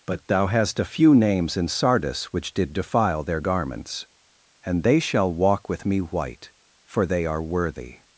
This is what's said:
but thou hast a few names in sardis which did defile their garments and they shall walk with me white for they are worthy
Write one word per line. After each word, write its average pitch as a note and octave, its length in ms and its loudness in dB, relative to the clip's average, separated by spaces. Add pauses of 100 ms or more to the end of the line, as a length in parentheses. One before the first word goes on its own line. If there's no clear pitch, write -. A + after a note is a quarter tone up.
but - 220 -6
thou G2 200 2
hast G#2+ 320 0
a G2 60 0
few D#3 300 6
names G2 420 4
in F2 100 0
sardis E2 580 0
which - 280 -8
did D#2+ 200 -2
defile F#2 500 -2
their D#2+ 180 -4
garments D#2 680 -4 (580)
and F2 180 -2
they B2+ 160 4
shall G2 340 0
walk F#2+ 360 0
with F2 160 -6
me G2 140 0
white D#2 520 -6 (340)
for G#2 200 0
they F2 200 0
are D#2+ 180 -2
worthy D#2+ 580 -4 (160)